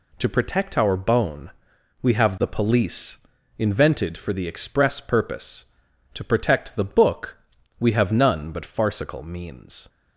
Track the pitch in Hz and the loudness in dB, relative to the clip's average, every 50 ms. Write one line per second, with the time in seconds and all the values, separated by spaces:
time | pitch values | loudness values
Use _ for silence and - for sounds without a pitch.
0 | _ _ - - - 110 - 127 117 - - 190 196 - - - 113 101 95 92 | _ _ -6 -2 -2 0 0 0 -2 0 -2 -2 -4 0 0 0 2 2 2 0
1 | 95 - 117 123 107 82 73 71 67 - - _ _ _ _ _ _ _ _ _ | 2 2 2 2 2 0 -6 -10 -14 -16 -18 _ _ _ _ _ _ _ _ _
2 | - 127 110 113 117 104 98 90 98 - - - 104 107 117 123 110 85 - - | 0 0 4 4 2 2 2 0 -4 -2 0 -2 2 2 2 2 2 0 -4 -6
3 | - - - - _ _ _ _ _ _ _ - 110 107 98 107 143 156 156 - | -8 -8 -12 -14 _ _ _ _ _ _ _ -2 -2 0 4 4 4 4 4 0
4 | 101 82 85 - - - 95 95 90 85 82 - - - _ 139 139 135 - - | -2 -4 -4 -6 -6 -4 -4 -2 -4 -6 -6 -8 -10 -4 _ 2 2 2 0 -6
5 | - - 123 113 - - 62 - - - - - - _ _ _ _ _ _ _ | -4 0 0 0 0 -2 -8 -8 -8 -10 -10 -10 -12 _ _ _ _ _ _ _
6 | _ _ _ - 117 - 117 - - - 139 - - - - - 101 98 - 226 | _ _ _ -14 -2 0 0 0 2 2 0 0 0 -8 -4 -4 -4 2 4 4
7 | 220 - - - - - - _ _ _ _ _ _ _ _ _ 117 120 107 113 | 4 4 2 -2 -12 -16 -16 _ _ _ _ _ _ _ _ _ 0 2 4 4
8 | 104 92 110 117 135 131 90 78 76 80 76 - - - - - 110 104 - - | 2 2 4 4 4 4 2 0 -6 -8 -8 -10 -10 -6 -2 0 0 0 0 -4
9 | - - - 67 71 82 87 87 87 85 65 62 50 - - - - - _ _ | -8 -8 -10 -12 -10 -10 -10 -10 -10 -12 -14 -16 -14 -12 -12 -12 -12 -14 _ _
10 | _ _ _ | _ _ _